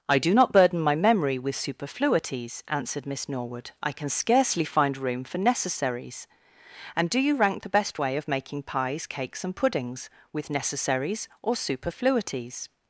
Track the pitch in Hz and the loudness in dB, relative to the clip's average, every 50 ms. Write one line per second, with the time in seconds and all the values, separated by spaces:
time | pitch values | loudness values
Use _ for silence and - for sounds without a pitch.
0 | _ - 139 139 131 165 196 233 254 - - 196 185 175 - 170 160 151 147 156 | _ 2 2 2 4 4 6 6 6 6 8 8 8 8 6 2 2 2 2 4
1 | 180 220 233 196 151 139 135 127 127 139 135 - - - 131 - 143 139 - - | 4 4 4 4 2 0 0 -2 -2 -4 -4 -4 -6 -6 -6 -8 -10 -10 -4 -2
2 | 277 294 233 165 - - 143 123 120 117 - - - - 151 147 - - - 147 | 2 2 2 2 0 -2 -6 -6 -6 -8 -10 -14 -6 -4 -4 -2 -2 -4 -6 -6
3 | 127 139 139 135 - - 139 127 123 120 123 120 - - - _ - 147 147 - | -6 -6 -6 -6 -6 -4 -4 -4 -4 -6 -8 -10 -10 -14 -12 _ -6 -6 -4 -4
4 | 151 143 - - - - 233 262 262 - - 175 160 - - 156 143 143 135 135 | -6 -4 -4 -2 2 4 4 4 4 2 0 -2 -2 2 4 4 4 4 2 0
5 | 135 127 123 123 131 - - 175 190 233 247 - - - - - 143 131 123 120 | -2 -2 -2 -2 -4 -4 -4 2 2 2 2 2 -4 -4 -2 -2 -2 -2 -2 -4
6 | 131 127 - - - _ _ _ _ _ _ _ - - - - - - - 165 | -8 -10 -14 -14 -16 _ _ _ _ _ _ _ -20 -20 -20 -18 -18 -4 0 0
7 | 170 165 - 254 269 285 294 262 214 196 - - - 185 - 208 202 - - - | 0 2 2 2 2 2 4 4 2 2 2 -4 -6 2 2 2 2 2 -4 -2
8 | 143 131 131 147 - - 143 135 - - 147 143 139 - - 135 131 127 139 165 | -2 0 -2 -2 -2 -2 -2 -2 -2 -4 -8 -8 -8 -4 -2 -2 -2 -2 -4 -6
9 | - - - - 131 127 - - - 185 185 - - 262 - 147 123 123 127 127 | -8 -8 -6 -6 -6 -6 -6 -8 -6 -6 -2 0 0 0 0 0 -4 -4 -8 -10
10 | - - _ - _ _ - 151 147 - 147 139 127 - - 135 - - 131 131 | -14 -16 _ -20 _ _ -8 -8 -6 -2 -4 -4 -2 -4 -6 -4 0 0 0 0
11 | 135 165 214 220 - - - _ - 214 240 - - - 135 - - 170 - - | 0 -2 -4 -6 -8 -14 -16 _ -2 -2 -2 -2 -2 -4 -4 -4 -4 -8 -6 0
12 | 240 254 269 233 - - - 127 120 123 - - - - _ _ _ | 0 2 2 2 0 -2 -6 -8 -8 -8 -12 -14 -14 -16 _ _ _